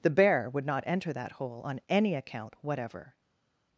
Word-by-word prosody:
The 170 - +6
bear 195 -3 +6
would 140 +1 -3
not 135 -3 -1
enter 175 -2 -1
that 125 -2 -8
hole 120 -3 -8
on 135 -3 -6
any 200 +1 +4
account 115 -7 -7
whatever. 140 -6 -6
140 Hz, 175 wpm, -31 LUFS, 125-170 Hz, -, The